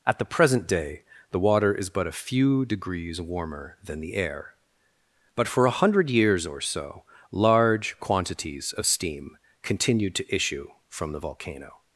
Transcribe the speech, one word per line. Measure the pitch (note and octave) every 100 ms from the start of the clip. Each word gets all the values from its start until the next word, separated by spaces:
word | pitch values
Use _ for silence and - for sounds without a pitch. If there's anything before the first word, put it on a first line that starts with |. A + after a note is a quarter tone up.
At | - -
the |
present | A2+ - D#3 B2+ E2+
day | F2+ D2+ - _ - _
the | F#2
water | G2+ G#2+ G2+
is | G2+ F#2+
but | - E2+
a | -
few | - B2+ C3+ C3+
degrees | B2+ G#2 F#2 F2 E2+ E2+
warmer | E2+ F2 D#2+ D2 C#2+ -
than | - D#2
the | D#2+
air; | G2+ E2 C#2+ - _ _ _ _ _ _ _ _
but | - A#2
for | - B2+
a | A#2+
hundred | G3+ G3+ D#3
years | A#2+ G#2+ F#2 E2
or | C#2+
so | - - C#2+ - _ - _
large | F#2 A2 A2+ A2+ A2 G#2+ -
quantities | - F#2+ F2 F2+ E2 C#2+ -
of | -
steam | - - E2+ D2 C#2+ - _ _
continued | - G#2 - A2+ G2
to | - -
issue | G2 - C#2 C#2+ _ _
from | - D#2
the | D2
volcano. | D2+ C#2 - C#2 C#2 - _